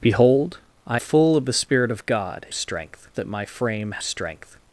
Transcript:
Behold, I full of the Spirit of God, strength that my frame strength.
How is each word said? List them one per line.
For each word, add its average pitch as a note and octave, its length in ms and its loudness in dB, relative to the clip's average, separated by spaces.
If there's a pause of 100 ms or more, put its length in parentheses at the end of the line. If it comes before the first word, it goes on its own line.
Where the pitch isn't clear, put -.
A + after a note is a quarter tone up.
Behold, B2+ 560 4 (300)
I A#2+ 140 -2
full D#3 400 4
of C3+ 100 0
the B2 80 -2
Spirit B2 360 0
of A2 160 -6
God, G2+ 440 -4
strength - 640 -10
that - 140 -6
my G#2 160 -6
frame G#2+ 540 -4
strength. - 580 -10 (160)